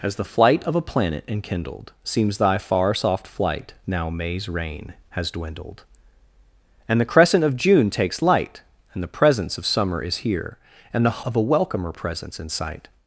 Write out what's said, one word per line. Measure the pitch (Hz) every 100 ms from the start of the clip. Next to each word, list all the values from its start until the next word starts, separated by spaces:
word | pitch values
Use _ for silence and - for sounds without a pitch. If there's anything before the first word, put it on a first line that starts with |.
As | 101
the | 101
flight | 98 - 113 147
of | -
a | 165
planet | - 131 90 78 -
enkindled | 107 - 87 71 50 - _
Seems | - - 104 101
thy | 101 95
far | - 95 95
soft | 104 104 92 -
flight | - 92 76 - -
Now | - 90 82
May's | 82 85 90 95
reign | 85 82 73 - - _
has | - 82
dwindled | 85 80 80 - - - - _ _ _ _ _ _ _ _ -
And | 117
the |
crescent | 117 - 175 185
of | 156 127
June | 185 190 104
takes | - 92 -
light | 170 143 69 - _ _ _
And | 92
the | 87
presence | - 151 120 82 -
of |
summer | - - 95 85
is | 80 -
here, | 117 90 - - _ - -
and | 113
the | 117 -
of | 135
a | 113
welcomer | 110 151 180 104 87
presence | 80 85 82 78 -
in | 80
sight. | - 78 - - _